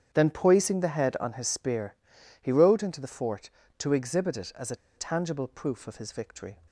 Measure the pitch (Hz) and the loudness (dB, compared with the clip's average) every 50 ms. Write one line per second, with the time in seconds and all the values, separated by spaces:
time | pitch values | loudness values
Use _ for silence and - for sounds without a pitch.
0 | _ _ _ 156 156 156 - - - 185 185 196 196 - 196 185 180 165 147 156 | _ _ _ 4 4 4 2 2 6 6 6 6 6 0 -2 -2 -2 -2 0 0
1 | 139 131 - - - 120 110 131 120 - - - - 135 120 113 104 98 _ _ | 0 0 0 -2 -6 -6 -6 -6 -6 -6 -6 -4 -4 -4 -2 -2 -4 -8 _ _
2 | _ _ _ - - - - _ _ 135 127 143 165 190 220 208 208 190 - - | _ _ _ -20 -20 -20 -20 _ _ 0 6 6 8 8 6 4 0 -6 -8 -10
3 | 131 - - - 127 117 104 95 - - _ _ _ _ _ _ - 143 143 139 | -14 -14 -8 -6 -6 -4 -4 -8 -12 -20 _ _ _ _ _ _ -2 0 0 0
4 | 120 120 156 180 185 185 139 113 90 - - - 127 - 123 _ _ _ _ _ | 0 -2 -2 -2 -2 -2 -6 -6 -10 -12 -12 -12 -10 -10 -10 _ _ _ _ _
5 | - - 165 170 175 165 160 143 131 123 _ - - 151 123 - - 113 - - | -8 -4 -4 -4 -2 -4 -4 -6 -6 -8 _ -8 -6 -6 -6 -6 -10 -16 -14 -12
6 | 113 - - - 107 _ - - - 95 101 - _ _ | -14 -12 -10 -10 -12 _ -14 -14 -14 -14 -14 -16 _ _